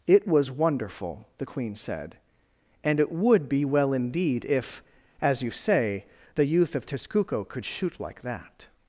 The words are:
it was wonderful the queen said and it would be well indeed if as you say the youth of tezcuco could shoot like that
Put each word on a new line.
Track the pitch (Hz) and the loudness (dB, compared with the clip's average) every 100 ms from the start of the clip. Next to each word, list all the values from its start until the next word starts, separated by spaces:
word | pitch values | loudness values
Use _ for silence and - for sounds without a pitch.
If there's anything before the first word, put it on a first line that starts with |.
| - | 6
it | 196 | 4
was | 202 156 135 | 6 2 2
wonderful | 131 160 139 104 - 90 82 113 _ | 0 0 0 -4 -6 -8 -8 -16 _
the | |
queen | 131 - 117 101 | -8 -6 -6 -8
said | - 82 73 - _ _ _ _ _ _ | -8 -8 -8 -16 _ _ _ _ _ _
and | 151 151 | -2 0
it | 151 | 0
would | 165 220 214 135 | 2 4 4 4
be | 143 143 | -2 2
well | 143 139 | 2 2
indeed | 131 123 147 175 123 - | 0 -2 0 0 0 0
if | 135 - - _ _ _ _ | -2 -2 -16 _ _ _ _
as | 147 127 | 0 0
you | 120 | -2
say | - - 180 110 98 - _ - | -4 2 2 2 -4 -8 _ -8
the | - | 0
youth | 143 170 175 | 2 4 2
of | 135 | 0
tezcuco | - 135 - 208 196 117 98 | -4 -10 -2 -2 0 -4 -4
could | 127 | -8
shoot | - - 185 - | -8 -4 -6 -4
like | 80 - | -10 -8
that | 123 104 - _ - _ | -8 -8 -12 _ -20 _